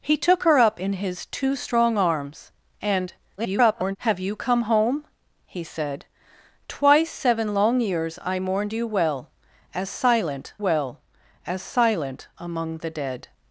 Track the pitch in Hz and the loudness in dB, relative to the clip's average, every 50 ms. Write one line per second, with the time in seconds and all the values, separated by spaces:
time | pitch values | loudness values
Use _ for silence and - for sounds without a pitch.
0 | - - 311 294 - - 359 359 - 339 302 269 240 214 - - 190 196 196 180 | 0 0 -2 0 4 2 2 4 4 4 6 6 4 4 2 0 -4 -4 -2 -2
1 | 202 185 180 - - _ - - 269 269 277 262 - - 247 233 233 233 226 214 | -4 -4 -4 -6 -10 _ -8 -4 -2 -2 -2 -2 -4 -2 0 2 2 2 2 2
2 | 190 170 160 151 143 143 151 - - - _ _ _ _ _ _ - 208 196 185 | 2 2 0 0 -4 -8 -10 -16 -20 -20 _ _ _ _ _ _ -2 -2 0 0
3 | 185 180 - _ _ _ _ - 220 190 190 220 247 226 214 - 185 190 196 _ | -2 -4 -10 _ _ _ _ -6 -4 -2 2 4 4 2 2 2 -4 -4 -4 _
4 | - 240 202 175 185 190 208 - - 254 247 240 226 208 233 214 214 233 269 302 | -2 -2 0 0 -2 -4 -4 -4 0 0 0 0 2 2 2 2 4 2 0 -2
5 | 294 _ _ _ _ _ _ _ _ _ - 180 165 - - - 151 147 139 - | -6 _ _ _ _ _ _ _ _ _ -8 -8 -8 -6 -4 -4 -4 -4 -4 -8
6 | - _ _ _ _ _ - - _ _ _ _ _ - - - 285 285 285 311 | -10 _ _ _ _ _ -20 -20 _ _ _ _ _ -16 -4 2 6 6 6 6
7 | 330 - - - - 254 233 220 220 214 208 196 202 226 247 254 240 202 180 160 | 4 0 -6 -2 0 0 2 2 0 -2 2 2 2 2 2 2 0 0 0 -2
8 | 160 160 160 - - 180 185 185 185 185 190 196 208 208 220 226 233 226 214 196 | -2 -4 -6 -6 -6 -4 -2 -2 -2 -2 -2 -2 -2 -2 -4 -4 -4 0 2 2
9 | 170 160 147 131 147 _ _ _ _ _ _ _ _ _ - 180 190 185 - - | 2 2 2 -2 -6 _ _ _ _ _ _ _ _ _ -6 -6 -6 -6 -6 0
10 | - 247 240 233 196 156 139 135 - - - - 208 190 165 156 143 127 131 _ | 2 2 2 2 0 -2 -4 -6 -8 -12 -10 -2 0 2 2 2 0 -2 -6 _
11 | _ _ _ _ _ _ _ _ _ - 180 185 - - - 254 240 226 220 180 | _ _ _ _ _ _ _ _ _ -8 -8 -8 -8 -4 0 2 2 2 2 0
12 | 147 135 131 - - _ _ - 175 175 170 165 165 160 160 156 - 165 160 156 | -4 -4 -6 -10 -14 _ _ -12 -8 -6 -4 -4 -4 -4 -6 -6 -8 -8 -6 -4
13 | 143 135 127 123 - _ _ _ _ _ | -4 -4 -6 -8 -10 _ _ _ _ _